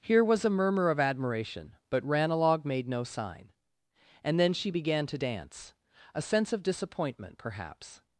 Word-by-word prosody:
Here 225 Hz, 0 st, +6 dB
was 225 Hz, -2 st, +4 dB
a 225 Hz, -, +4 dB
murmur 190 Hz, -2 st, +3 dB
of 155 Hz, -2 st, +1 dB
admiration 120 Hz, -, -2 dB
but 130 Hz, 0 st, 0 dB
Ranelagh 160 Hz, +2 st, +3 dB
made 130 Hz, -3 st, -3 dB
no 120 Hz, -1 st, -2 dB
sign. 110 Hz, -8 st, -9 dB, 0.7 s
And 150 Hz, +4 st, 0 dB
then 175 Hz, +1 st, +5 dB
she 200 Hz, +4 st, -2 dB
began 160 Hz, -5 st, 0 dB
to 145 Hz, +1 st, -6 dB
dance. 125 Hz, -7 st, -7 dB, 0.4 s
A 155 Hz, -, -2 dB
sense 215 Hz, +7 st, +1 dB
of 220 Hz, -6 st, -2 dB
disappointment, 180 Hz, -, -4 dB
perhaps? 100 Hz, -, -11 dB
150 Hz, 160 wpm, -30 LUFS, 125-185 Hz, 0.7 s, Here